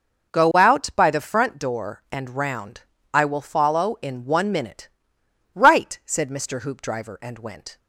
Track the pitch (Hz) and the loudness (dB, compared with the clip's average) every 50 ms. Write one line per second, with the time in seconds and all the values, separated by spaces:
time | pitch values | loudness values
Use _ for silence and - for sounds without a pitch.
0 | _ _ _ _ _ _ - 165 160 165 165 180 185 220 269 302 - - _ - | _ _ _ _ _ _ 0 2 2 4 6 6 6 6 6 4 -2 -6 _ 2
1 | 190 160 147 151 - - - 220 247 247 - 139 143 131 120 117 98 101 107 _ | 2 2 2 -2 -6 -2 0 0 0 0 -4 -6 -6 -6 -4 -4 -6 -8 -10 _
2 | _ _ - 139 131 127 120 135 143 143 131 113 101 104 120 - _ _ _ _ | _ _ -10 -10 -10 -8 -6 -6 -4 -4 -6 -8 -10 -14 -18 -20 _ _ _ _
3 | _ _ - 147 151 147 143 147 - - - 165 147 147 156 165 180 214 233 _ | _ _ 0 2 2 2 -2 -6 -8 -4 0 2 2 2 2 0 -2 -2 -4 _
4 | - 139 131 123 120 127 151 170 196 208 202 165 123 98 - - - _ _ _ | -10 -10 -10 -10 -4 -2 0 0 0 0 -2 -4 -4 -6 -12 -20 -20 _ _ _
5 | _ _ _ _ _ _ _ _ _ _ _ 175 233 294 330 247 - _ - _ | _ _ _ _ _ _ _ _ _ _ _ 6 6 6 6 6 0 _ -16 _
6 | _ - - - 151 127 135 139 - - 135 123 113 139 131 - - - 110 113 | _ -8 -4 -4 -4 -4 -6 -10 -8 -8 -8 -8 -6 -8 -10 -8 -8 -8 -8 -8
7 | 110 113 98 - - 123 120 110 110 110 95 78 _ - - _ _ | -10 -12 -16 -14 -14 -14 -14 -12 -12 -14 -14 -14 _ -20 -20 _ _